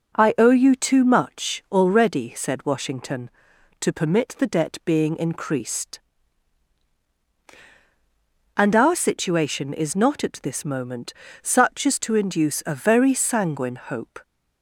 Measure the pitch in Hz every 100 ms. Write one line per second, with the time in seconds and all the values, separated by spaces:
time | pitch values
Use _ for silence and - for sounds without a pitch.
0 | _ - 220 - 233 254 269 254 - 269
1 | 247 233 135 - - - _ 196 185 208
2 | 220 151 117 - - 135 151 131 - 131
3 | - 135 123 _ _ _ _ _ - -
4 | 156 202 262 - 269 175 151 - - 160
5 | 156 160 165 160 - 147 110 - - -
6 | _ _ _ _ _ _ _ _ _ _
7 | _ _ _ _ - - - _ _ _
8 | _ _ _ _ _ - 208 220 285 349
9 | - - - 170 151 - 139 - 151 190
10 | 247 294 - - 139 - 147 135 123 123
11 | - - - - - 254 247 - 285 -
12 | - 220 196 165 151 - - 139 - 233
13 | 269 254 - 233 180 135 127 123 - 120
14 | - - _ _ _ _